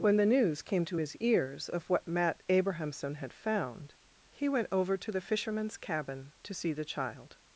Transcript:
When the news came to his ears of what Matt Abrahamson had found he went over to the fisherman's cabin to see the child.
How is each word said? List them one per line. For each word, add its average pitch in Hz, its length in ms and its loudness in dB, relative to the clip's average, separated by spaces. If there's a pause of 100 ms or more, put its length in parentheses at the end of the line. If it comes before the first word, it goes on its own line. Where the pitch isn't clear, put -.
When 208 160 6
the 208 80 6
news 214 380 4
came 180 220 0
to 175 120 -4
his 160 220 -2
ears 151 500 2
of - 220 -4
what - 180 2
Matt 175 420 0
Abrahamson 165 640 0
had 139 180 -8
found 143 640 -4 (360)
he - 160 -4
went 262 240 0
over 190 260 2
to - 140 -6
the 185 80 -2
fisherman's 214 580 -4
cabin 139 540 -8 (120)
to - 100 -10
see 170 240 -4
the 151 100 -6
child. 127 540 -8 (160)